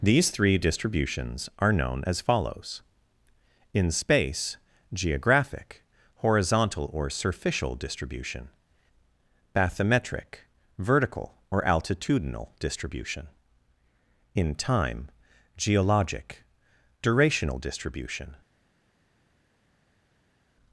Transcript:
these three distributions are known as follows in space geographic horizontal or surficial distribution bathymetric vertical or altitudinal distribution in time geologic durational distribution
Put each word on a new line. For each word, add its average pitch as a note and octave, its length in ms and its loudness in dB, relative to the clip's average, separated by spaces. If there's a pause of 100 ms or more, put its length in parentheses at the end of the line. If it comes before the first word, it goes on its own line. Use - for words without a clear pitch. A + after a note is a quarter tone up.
these A#2 280 4
three G2 260 4
distributions C#2+ 880 -2 (120)
are G#2 120 4
known C2+ 340 0
as F2+ 160 -2
follows - 600 -2 (920)
in F2+ 180 2
space D#2+ 640 0 (380)
geographic F#2 920 0 (380)
horizontal G#2+ 720 2
or D2+ 160 -2
surficial C#2+ 680 -4
distribution C2 720 -10 (1040)
bathymetric - 920 0 (300)
vertical B2+ 580 0 (160)
or F#2+ 120 2
altitudinal E2 840 0 (140)
distribution D2 680 -6 (1080)
in D#2+ 200 2
time C#2 540 -2 (480)
geologic G2+ 880 2 (580)
durational A#2+ 560 2
distribution C#2 760 -8 (2250)